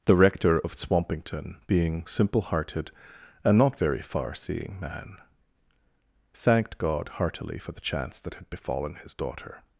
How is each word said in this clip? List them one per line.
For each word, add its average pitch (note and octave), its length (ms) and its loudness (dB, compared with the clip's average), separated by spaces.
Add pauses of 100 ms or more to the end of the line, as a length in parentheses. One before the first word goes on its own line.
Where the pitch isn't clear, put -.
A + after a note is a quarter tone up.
The G2 100 8
Rector F2+ 440 6
of - 160 -6
Swampington, D#2+ 920 -2
being E2 400 0
simple G#2+ 360 2
hearted - 500 -4 (520)
and G#2 140 6
not C3 180 4
very D2 240 0
far - 360 -6
seeing E2 440 -8
man, E2+ 380 -10 (1160)
thanked A2+ 440 2
God D#2 300 -2
heartily - 500 -4
for - 160 -10
the - 80 -14
chance - 400 -6
that - 140 -10
had - 160 -20
befallen C#2+ 460 -6
his - 180 -16
daughter. - 480 -10 (180)